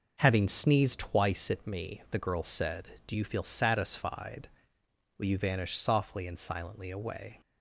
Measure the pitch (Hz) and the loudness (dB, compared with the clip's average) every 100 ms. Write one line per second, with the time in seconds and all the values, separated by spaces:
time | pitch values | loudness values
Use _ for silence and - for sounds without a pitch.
0 | _ - 139 113 98 - - 143 135 - | _ 2 4 6 4 4 6 4 4 0
1 | - 104 101 92 - 113 - 95 90 104 | 0 2 2 2 0 0 -4 -8 -8 -12
2 | - 107 - 87 - - 80 85 - - | -8 -6 -2 -2 2 2 0 -4 -12 -16
3 | - 104 101 101 - - 117 110 92 - | -8 -6 -4 -2 2 4 4 2 0 -2
4 | - - - - - _ _ _ _ _ | -6 -8 -12 -14 -16 _ _ _ _ _
5 | _ - 101 95 98 92 87 - - 110 | _ -6 -2 0 0 -2 0 2 4 2
6 | - 101 90 90 - 85 87 107 92 95 | 0 -10 -8 -6 -4 -6 -8 -10 -10 -8
7 | 110 - 104 113 _ _ | -8 -10 -14 -18 _ _